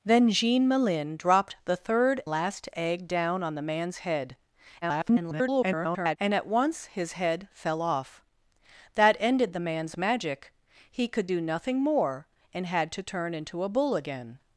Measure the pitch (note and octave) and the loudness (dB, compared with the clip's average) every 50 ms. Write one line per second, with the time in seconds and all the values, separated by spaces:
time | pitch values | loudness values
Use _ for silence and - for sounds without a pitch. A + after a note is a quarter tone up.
0 | _ G3 A3+ A#3+ B3 A#3 G3+ - A3+ A#3 A#3+ B3+ C4 C4 C4 C4+ C4 G#3 E3+ D#3 | _ 6 6 6 6 6 4 2 2 2 2 4 4 4 2 2 2 2 0 0
1 | D3 D3+ D#3+ D#3 - F3 F#3 F#3+ G3 - - - _ - F3+ F3 - - A3+ A#3 | -2 -6 -8 -4 2 4 4 4 4 0 -12 -10 _ -4 -4 -2 -2 0 2 2
2 | B3 C4 C4+ C4 - D#3 D#3 D#3 E3+ F#3+ - - - - - E3+ E3 E3 F3 F3 | 4 2 2 0 -4 -4 -2 -2 -2 -2 -4 -8 -14 -12 -8 -4 -2 -2 -2 -4
3 | F3+ E3 F3+ F3 E3+ E3+ F3+ F#3+ F3+ D#3+ D#3 D3 D3 D#3 D#3 D#3+ E3+ F3+ F3 - | -4 -2 0 0 0 0 0 0 -2 -4 -4 -4 -4 -4 -4 -2 -4 -4 -6 -8
4 | - F#3 D#3+ D3 C3 B2+ A#2+ _ _ _ _ _ - - - - F3 C#3 D3 D#3 | -4 -2 -2 -2 -4 -6 -12 _ _ _ _ _ -20 -20 -12 -6 -4 -2 -2 -2
5 | E3 - A#3 G3 E3+ E3 D#3 D#3 B3+ B3+ C4+ C4 A#3+ F#3+ F#3 D#3+ F3 E3 F3 F#3+ | 2 2 2 2 2 -2 -4 -2 -2 0 2 2 2 2 0 0 -2 -2 -2 -2
6 | F3 E3 D#3 _ G3+ G3+ G#3 F#3 - - G#3 A#3 C4 D#4 D#4+ - - - - G3 | -2 -2 -2 _ 0 0 0 0 0 0 0 2 2 0 -2 -6 -14 -12 -6 -6
7 | F3 E3 - F3 F#3+ E3 E3 E3+ G3 _ _ - - E3+ D#3 D#3+ E3 E3+ D#3 C3+ | -6 -6 -4 -2 0 0 0 -2 -6 _ _ -6 -4 -2 -2 0 0 0 0 -2
8 | C3 - - - _ _ _ _ _ _ _ _ _ - - - - - _ A3 | -4 -8 -18 -20 _ _ _ _ _ _ _ _ _ -20 -20 -20 -20 -6 _ 6
9 | G#3 G#3+ G#3+ - G3+ A#3 C4 C4 B3 F#3+ E3+ F3 F3 E3+ D#3+ D#3+ D#3+ D#3+ - E3+ | 6 6 6 4 2 2 4 2 2 0 0 -4 -4 -2 -2 -2 -4 -6 -4 -2
10 | F3 G#3 B3 A#3+ F3+ D#3 C#3 - - - _ _ _ _ _ - - _ _ - | 0 0 0 0 -2 -4 -6 -6 -10 -20 _ _ _ _ _ -20 -20 _ _ -4
11 | A#3+ A#3 - A3+ G3 F3+ F#3 F3 E3 D#3+ D#3+ E3 - C4 B3+ C4 C4+ D4+ D#4 C#4 | -4 -2 -2 -4 -2 0 0 0 0 0 -2 -2 -2 -2 0 0 2 2 2 2
12 | F3 C#3 C3 C3+ D#3 _ _ _ _ _ - F3 F#3 E3+ F3+ E3+ D#3 D#3+ - - | 2 0 -2 -6 -12 _ _ _ _ _ -8 -8 -6 -2 0 0 0 -2 -4 -10
13 | F#3+ - - F3+ E3+ E3+ E3+ D#3 D#3 - - E3+ F#3 G3 G3+ C4 C#4+ C#4+ A3+ D#3+ | -10 -6 -6 -4 -4 -4 -6 -6 -8 -8 -6 -4 -4 -2 0 0 0 2 0 -2
14 | C#3 D3 C3+ B2+ B2 A2+ A#2+ - _ _ _ | -4 -4 -8 -8 -10 -14 -16 -18 _ _ _